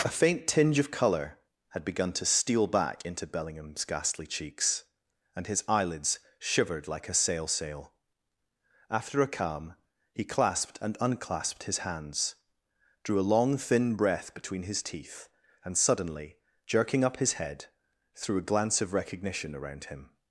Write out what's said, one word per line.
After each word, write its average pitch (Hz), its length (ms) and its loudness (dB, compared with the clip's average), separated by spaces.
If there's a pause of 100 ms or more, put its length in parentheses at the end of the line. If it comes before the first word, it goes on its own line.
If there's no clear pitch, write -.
A - 60 2
faint - 380 2
tinge 151 320 6
of 143 100 2
colour 80 480 2 (320)
had 78 160 -8
begun 92 280 0
to 92 120 -4
steal 117 400 4
back 90 400 0
into 87 220 -8
Bellingham's 78 580 -6
ghastly 78 400 -4
cheeks, - 600 -2 (500)
and 92 100 -6
his 101 220 -2
eyelids 87 500 0 (220)
shivered 82 480 0
like 78 200 -6
a 92 60 -6
sail 82 320 2
sail 73 480 -4 (960)
after 110 320 0
a 135 60 4
calm. 82 480 -4 (400)
He 113 80 -4
clasped - 580 0
and 107 180 -4
unclasped 117 640 -2
his - 160 -4 (100)
hands, 76 460 -4 (680)
drew 101 160 2
a 95 100 2
long, 123 280 4
thin 120 380 2
breath 98 380 2
between 92 300 -8
his 101 180 -4
teeth, - 480 -12 (340)
and 90 140 -4
suddenly 82 600 0 (280)
jerking 120 380 4
up 127 140 0
his 127 160 2
head, 73 320 -6 (500)
threw 98 240 0
a 87 100 -4
glance 107 320 2
of 92 120 -2
recognition 92 600 -4
around 71 320 -10
him. 69 260 -14 (200)